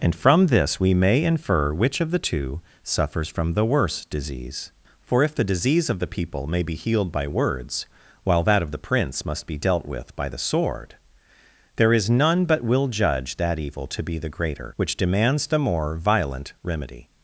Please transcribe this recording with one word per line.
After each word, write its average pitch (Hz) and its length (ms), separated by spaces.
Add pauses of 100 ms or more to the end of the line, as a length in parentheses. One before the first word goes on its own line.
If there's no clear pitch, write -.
And 85 140
from 175 320
this 98 320
we 92 140
may 95 300
infer 92 500
which 107 280
of 160 100
the 175 80
two 71 440 (220)
suffers 78 440
from 82 260
the 107 120
worse 120 400
disease; 67 680 (320)
for 127 220
if 151 100
the 123 80
disease 110 460
of 98 100
the 87 80
people 73 400
may 87 160
be 80 120
healed 101 360
by 73 160
words, 76 580 (380)
while 87 200
that 104 180
of 76 100
the 73 60
prince 90 480
must 76 200
be 78 120
dealt 87 280
with 64 300
by 71 140
the - 80
sword, 85 580 (800)
there 113 180
is 104 160
none 160 360
but - 180
will 127 240
judge 82 480
that 85 240
evil 69 280
to - 140
be 82 160
the 78 120
greater 76 480
which - 180
demands 107 520
the 151 120
more 80 380
violent 82 560 (100)
remedy. 65 460 (140)